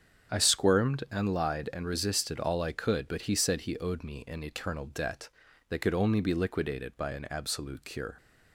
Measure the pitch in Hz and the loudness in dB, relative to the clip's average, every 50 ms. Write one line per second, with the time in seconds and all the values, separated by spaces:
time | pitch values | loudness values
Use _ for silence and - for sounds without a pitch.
0 | _ _ _ - _ - - 101 - - - - - 95 95 98 113 131 139 135 | _ _ _ -20 _ -4 0 2 4 4 4 6 6 8 8 8 6 4 0 -2
1 | - - 101 101 101 101 92 87 82 78 76 76 73 - - 87 87 87 87 85 | -4 -6 -2 0 0 2 2 2 2 0 0 -2 -4 -6 -6 -4 -2 -2 -2 0
2 | 95 101 98 - - - 80 80 82 82 85 85 85 80 78 - - - 104 85 | 0 0 0 0 -2 -2 -4 -2 0 0 0 2 0 -2 -4 -2 0 2 2 0
3 | - - 85 85 - - 101 - - - 90 80 - 90 85 - 85 90 90 82 | 0 -4 -6 -4 0 0 2 2 4 2 2 0 -2 -6 -6 -2 -2 -2 -2 -2
4 | - 73 73 67 - - 85 82 76 76 - - - 90 82 76 69 73 76 - | -4 -8 -10 -10 -10 -10 -10 -8 -8 -8 -8 -6 -6 -4 -4 -4 -6 -8 -4 -2
5 | 78 64 - - - - _ - - - - _ _ _ 85 80 - 98 82 90 | -2 -2 -4 -6 -14 -20 _ -20 -20 -20 -20 _ _ _ -6 0 0 2 4 4
6 | 101 107 110 107 90 92 85 85 92 92 - 90 80 73 69 64 65 - _ - | 4 4 4 4 4 2 2 2 0 0 0 -2 -2 -2 -4 -6 -6 -10 _ -6
7 | 76 73 67 71 73 - - 76 71 - - - 73 69 67 67 _ - - - | -6 -4 -4 -6 -8 -6 -8 -6 -4 -4 -6 -4 -6 -8 -10 -10 _ -10 -8 -6
8 | 65 53 - - _ _ _ _ _ _ | -6 -6 -8 -12 _ _ _ _ _ _